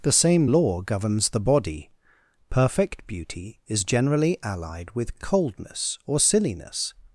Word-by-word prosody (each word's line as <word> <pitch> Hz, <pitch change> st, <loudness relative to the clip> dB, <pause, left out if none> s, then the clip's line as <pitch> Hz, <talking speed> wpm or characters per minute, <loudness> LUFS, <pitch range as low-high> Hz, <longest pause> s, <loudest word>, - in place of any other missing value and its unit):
The 145 Hz, -, +1 dB
same 165 Hz, 0 st, +6 dB
law 135 Hz, -, +2 dB
governs 105 Hz, +2 st, -1 dB
the 115 Hz, -, -2 dB
body; 90 Hz, -, 0 dB, 0.6 s
perfect 130 Hz, +10 st, 0 dB
beauty 90 Hz, +3 st, -12 dB
is 105 Hz, -2 st, -1 dB
generally 150 Hz, -, +1 dB
allied 85 Hz, -4 st, -9 dB
with 120 Hz, -1 st, -7 dB
coldness 175 Hz, -, -3 dB
or 145 Hz, +1 st, -1 dB
silliness. 175 Hz, -, +2 dB
115 Hz, 125 wpm, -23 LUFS, 95-150 Hz, 0.6 s, same